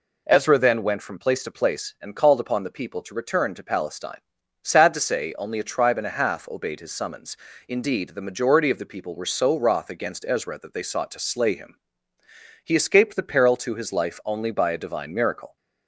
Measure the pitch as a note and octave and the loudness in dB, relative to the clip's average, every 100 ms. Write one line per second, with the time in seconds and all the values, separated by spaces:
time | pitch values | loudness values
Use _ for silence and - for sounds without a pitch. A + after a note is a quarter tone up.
0 | _ _ - C#3 D#3 C#3 B2 A2+ G#2 G2+ | _ _ 2 4 6 6 6 2 -2 -4
1 | - F#2+ C3 C3 A2+ - A2+ D2 - _ | -6 -4 -2 -2 -4 0 0 0 -10 _
2 | G2 - D3+ B2+ - G#2+ F#2+ - B2 F2+ | -14 2 4 4 2 -2 -2 -8 -8 -8
3 | - G#2 - F#3 A#2+ F2+ - G#2 D2+ - | -8 -10 -4 -2 -2 -6 -4 -2 -2 -8
4 | - - _ _ _ _ - D#3+ E3 D3+ | -12 -14 _ _ _ _ 4 6 6 4
5 | - E2 D#2+ - G#2 A2 G#2 - A#2+ A2 | -2 -2 -2 -6 -6 -4 -4 2 2 2
6 | G#2+ B2 B2+ E2+ - F2+ F2 D2+ D#2+ - | -4 -2 -2 -2 -8 -8 -6 -8 -12 -8
7 | F#2+ - - - - - - B2 C3 A#2 | -8 -8 -14 -16 -18 -20 -8 -4 -2 -2
8 | F2 E2+ G2 F#2+ B2 D#3 D3+ G2 G#2 G2+ | -2 -8 -8 -2 4 4 4 -2 -6 -10
9 | F2+ E2+ F2+ - B2+ D#3 A#2 F2 - F2 | -10 -8 -6 0 0 2 2 2 -4 -8
10 | F#2 F#2 - B2 - D2+ - F2+ F2+ G2 | -8 -8 -4 -4 -4 -10 -10 -10 -6 -4
11 | D#2+ - - A#2+ A#2 F#2 - _ _ _ | -6 -8 -8 0 0 -2 -10 _ _ _
12 | _ _ _ - - - - D#3+ - G3 | _ _ _ -20 -20 -20 0 0 6 6
13 | A3 - - C#3 B2 B2 - A2 A2 F#2 | 6 -2 0 4 6 4 -2 -6 -2 -2
14 | F2 - - G#2+ A2+ G#2+ F2 E2+ E2+ E2 | -2 -4 -6 -2 -2 0 0 0 -6 -8
15 | D2 F#2+ A2+ - - _ _ _ | -6 -2 -2 -2 -14 _ _ _